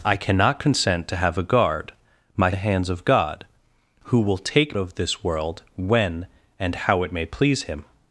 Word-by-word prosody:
I 105 -2 +3
cannot 100 +6 +3
consent 95 - +1
to - - -3
have 85 -2 0
a 95 - 0
guard. - - +1 0.4
My 90 0 +3
the 100 +1 -4
hands 95 -3 0
of 90 -1 -6
God, - - +2 0.6
Who 120 -2 +3
will 100 -3 0
take 150 +6 +2
of 95 -1 -5
this 85 -2 -3
world 80 -1 -4
when 95 -3 0 0.3
and - - -3
how 90 - +1
it 90 - -6
may 85 -2 -4
please 140 +4 +1
Him." 75 - -9
95 Hz, 185 wpm, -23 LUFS, 90-105 Hz, 0.6 s, I